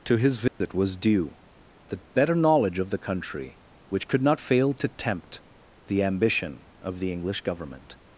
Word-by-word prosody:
To 120 - +4
his 130 +2 +3
visit 125 +3 -2
was 95 0 0
due 105 -3 +1 0.5
the - - -8
better 170 +4 +4
knowledge 155 - +4
of 95 0 -2
the - - -2
country 90 -9 -7 0.3
which 95 -1 -3
could 135 - +1
not 145 +3 +4
fail 130 +2 +3
to - - -2
tempt - - -5 0.5
the 100 0 +1
ambition 100 +3 0
of 95 -1 -7
the 95 -1 -3
English 90 +3 -4
Government. 75 -7 -8
100 Hz, 170 wpm, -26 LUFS, 90-130 Hz, 0.5 s, To